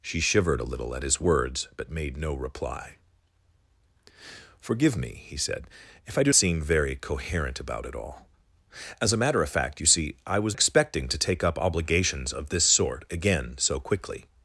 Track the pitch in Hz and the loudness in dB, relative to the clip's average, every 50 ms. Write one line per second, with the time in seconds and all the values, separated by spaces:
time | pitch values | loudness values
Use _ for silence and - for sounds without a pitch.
0 | - - - 85 80 - - 107 90 85 71 60 57 60 62 62 58 60 62 65 | -10 -6 -4 -2 0 2 2 4 4 2 0 0 -2 -6 -6 -6 -6 -6 -6 -6
1 | 69 69 - - 82 90 80 67 62 64 64 - - - - - 60 - 80 80 | 0 0 0 2 4 4 4 4 2 0 -4 -8 -8 -8 -10 -12 -10 -8 -6 -6
2 | 78 71 65 69 80 78 71 65 65 64 - - - 62 - - - - - _ | -6 -6 -6 -4 -4 -4 -4 -4 -6 -8 -6 -6 -6 -6 -6 -8 -10 -14 -18 _
3 | _ _ _ _ _ _ _ _ _ _ _ _ _ _ _ _ _ _ _ _ | _ _ _ _ _ _ _ _ _ _ _ _ _ _ _ _ _ _ _ _
4 | _ - _ - - - - - - - - _ - - 117 113 151 160 117 87 | _ -20 _ -20 -20 -18 -18 -18 -20 -20 -20 _ -2 -2 2 4 4 2 4 2
5 | 64 57 50 - - - 71 69 - - - - - - - - - - - - | -4 -6 -8 -14 -14 -10 -6 -4 -4 -4 -4 -6 -8 -14 -20 -20 -20 -20 -20 -18
6 | _ - - 135 139 143 139 - 98 90 85 80 76 76 82 78 73 67 67 65 | _ -2 0 2 4 6 6 6 4 4 2 0 2 2 2 2 2 0 -4 -8
7 | - - 73 71 71 - 90 85 73 64 62 - - - 58 57 60 62 - 57 | -6 -6 -6 -6 -4 -4 -4 -2 -2 -4 -6 -8 -8 -8 -8 -8 -8 -10 -10 -10
8 | 57 64 - - - _ _ _ _ _ _ _ _ _ - - - - - _ | -12 -12 -14 -16 -20 _ _ _ _ _ _ _ _ _ -18 -16 -16 -16 -6 _
9 | 117 104 113 107 117 143 135 104 78 - - 80 65 67 76 - 80 82 - 87 | 2 2 2 4 2 2 2 2 0 0 0 -2 -2 -2 -4 2 4 4 4 4
10 | 78 - - _ _ - 95 104 104 110 104 - - - - 151 151 - - 78 | 2 -6 -8 _ _ -2 -2 0 0 0 0 2 0 4 6 4 4 4 -2 -4
11 | 65 - - - - - 92 - - 87 82 - - 95 85 85 82 80 82 90 | -4 -2 -2 -2 0 0 0 2 0 0 0 2 0 0 0 0 0 2 2 2
12 | 92 - - 67 64 64 - 69 73 71 - 87 - - - - 98 - 62 - | 2 0 -2 -4 -6 -6 -6 -8 -6 -4 0 2 4 4 6 4 4 0 0 -6
13 | - _ 87 82 80 101 95 73 60 58 64 - - - 71 65 - - - 90 | -10 _ -8 0 2 2 2 2 0 -6 -4 -2 -2 0 0 -2 0 -2 -2 -2
14 | - - - - - _ _ _ | -2 -10 -10 -12 -12 _ _ _